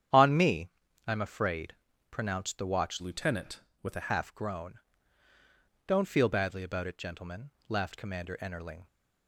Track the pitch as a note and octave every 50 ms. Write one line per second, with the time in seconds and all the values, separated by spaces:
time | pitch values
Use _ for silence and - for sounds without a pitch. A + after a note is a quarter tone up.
0 | _ _ - C3+ C#3 C#3 C#3+ D#3 F3+ D#3+ F#2+ D#2 F2 - _ _ _ _ _ _
1 | _ - A2 G#2+ G#2 - - - A2 F#2+ E2+ E2 D#2+ - - _ _ _ _ _
2 | _ _ - - A2+ G#2 F#2+ F#2 F#2 - - - G2+ F#2 F#2+ F#2 E2+ - - -
3 | F2+ F#2 F2 - - D#3+ B2+ F#2 D#2 - - - _ _ _ _ - G2 - F#2
4 | - - G#2+ E2+ - - _ - G#2+ G#2 G2 E2+ E2 F#2 - - _ _ _ _
5 | _ _ _ _ _ _ - _ _ _ _ _ _ _ _ _ _ - F#3+ G3
6 | G3 - - - B2 A2 - G2+ F#2+ F#2+ F#2 F#2+ F#2 F2+ F#2+ F#2 F2+ F2+ - -
7 | - F2+ E2+ - F#2 F2 F2 G2+ C3+ C#3+ _ _ _ - A2 G2+ F#2+ - - -
8 | - G2+ F#2 F2+ E2+ F2+ F2+ - G2+ F#2+ F2+ E2+ E2+ E2 D#2+ E2+ F#2 _ _ _
9 | _ _ _ _ _